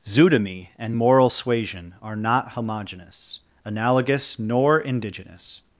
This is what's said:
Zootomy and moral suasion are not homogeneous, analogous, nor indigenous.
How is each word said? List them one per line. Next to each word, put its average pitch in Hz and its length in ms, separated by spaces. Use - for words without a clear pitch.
Zootomy 104 640
and 117 180
moral 127 340
suasion 101 760
are 110 140
not 117 340
homogeneous, 104 880
analogous, 127 760
nor 127 420
indigenous. 107 800